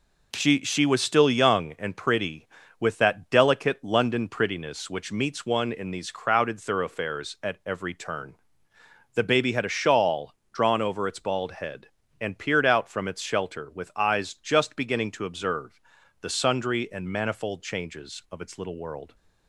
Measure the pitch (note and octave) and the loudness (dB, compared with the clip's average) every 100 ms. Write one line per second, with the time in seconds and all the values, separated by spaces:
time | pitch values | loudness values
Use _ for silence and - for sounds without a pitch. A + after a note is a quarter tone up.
0 | _ _ _ - D3 C#3+ - - C#3+ B2+ | _ _ _ 0 4 4 2 0 4 2
1 | - D3+ D3 A#2+ C3 G#2 D#2+ D2+ G2+ F#2 | 4 6 6 6 6 4 0 -8 -8 -4
2 | - A#2 F#2+ D#2 _ - - _ A2+ - | 0 0 0 -6 _ -20 -20 _ -2 4
3 | G#2 G#2 - B2 C3+ C3+ C#3+ - G2+ A2+ | 4 4 2 6 6 4 0 -2 0 2
4 | B2 A#2+ A2 - G#2+ F#2 D#2 C#2+ - F#2 | 2 0 -4 -2 -2 -2 -8 -10 -8 -8
5 | - G#2 C#3+ D3 - A#2 A#2+ A2 F#2+ F2+ | -6 -4 -4 -4 -2 -2 -2 -4 -6 -8
6 | E2+ - - A2+ A#2 A2 - G2 E2+ - | -10 -6 2 2 2 -4 -2 -2 -2 -4
7 | E2 D2 D2 - G2+ F2+ - F#2 F#2 E2+ | -6 -6 -10 -8 -8 -8 -8 -6 -6 -8
8 | - D#2 C2+ D2 _ _ _ _ - - | -10 -10 -10 -18 _ _ _ _ -20 -20
9 | _ - G#2+ B2+ B2 A#2+ G#2 - D#3 C3 | _ -4 2 2 2 -2 -2 -2 4 4
10 | F#2+ D#2 D2 _ _ - A2+ A2+ G#2 G2+ | 4 0 -8 _ _ 0 2 2 0 -2
11 | G2 - G2+ F#2+ F#2 - E2+ C2 - _ | -6 -4 -4 -4 -4 -8 -10 -10 -20 _
12 | _ _ A2 G#2 - D3+ C3+ A#2+ - G#2 | _ _ -8 -6 0 4 6 4 2 -6
13 | F#2+ F#2 - G#2+ F#2+ - D2 F2+ F2+ - | -6 -6 -2 -2 -2 -10 -12 -12 -10 -2
14 | G#2 G#2 F#2+ - - D3+ D3 - B2 A#2+ | 0 0 -2 -12 2 2 2 -6 -2 -2
15 | A2 - F#2+ E2+ F#2+ E2 B1+ _ _ _ | -2 -4 -8 -4 -2 -2 -6 _ _ _
16 | _ _ E2+ - C3 B2+ A#2+ A#2+ A2 G2 | _ _ -6 0 0 0 -2 -4 -4 -8
17 | F2+ G2+ A2 G#2 G#2+ F#2 - F#2+ F2 D#2 | -6 -2 -2 -4 -6 -8 -8 -8 -8 -12
18 | C#2+ - _ E2+ F2 - F#2 E2+ E2 D2 | -14 -16 _ -14 -12 -10 -10 -8 -10 -10
19 | D2 _ _ _ | -14 _ _ _